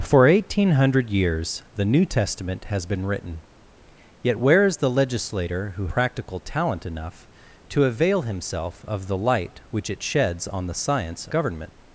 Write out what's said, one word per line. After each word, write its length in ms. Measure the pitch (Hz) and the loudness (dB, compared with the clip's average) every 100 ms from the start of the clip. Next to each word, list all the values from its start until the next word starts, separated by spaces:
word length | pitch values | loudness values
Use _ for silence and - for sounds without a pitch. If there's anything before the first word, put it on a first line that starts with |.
For 260 | - 139 131 | 6 6 8
eighteen 440 | 196 208 - 196 | 6 2 2 4
hundred 380 | 139 135 131 117 | 4 4 2 2
years 520 | 101 90 80 85 - - | 2 2 0 -4 -8 -10
the 100 | - | -2
New 200 | 101 139 | 2 2
Testament 600 | 190 127 101 - 92 95 | 2 0 -2 -4 -6 -6
has 200 | - 101 | -4 -6
been 200 | 87 95 | -2 -4
written; 360 | 98 101 95 80 - - - - - - - - | -2 -4 -6 -12 -14 -20 -20 -20 -20 -20 -20 -4
yet 180 | 123 104 | -2 2
where 260 | 127 180 | 4 6
is 120 | 202 - | 4 2
the 120 | 131 | 0
legislator 840 | 127 135 120 - 104 87 90 101 90 | 2 0 -2 -4 -4 -2 -4 -4 -4
who 100 | 92 | -2
practical 520 | - 123 - - 90 | 0 0 -2 -8 -10
talent 440 | - 147 170 90 | -6 -4 -2 -4
enough 420 | 92 80 82 - - - - - - | -6 -8 -10 -12 -20 -20 -20 -20 -4
to 160 | 143 | 2
avail 380 | 135 113 175 196 | 2 2 2 2
himself 600 | 120 92 - 90 85 - - | -2 -6 -6 -6 -6 -8 -6
of 200 | 104 95 | -6 -2
the 100 | 95 | -2
light 440 | 113 120 87 - - | 0 0 -2 -12 -6
which 180 | 110 - | -6 -4
it 140 | 101 | -8
sheds 440 | - 147 117 87 - | -2 0 0 -2 -6
on 200 | 95 87 | -6 -6
the 80 | |
science 540 | 85 - 143 82 85 - | -6 -2 -2 -4 -10 -6
government?" 420 | 160 143 80 80 - - | -4 -2 -6 -12 -16 -20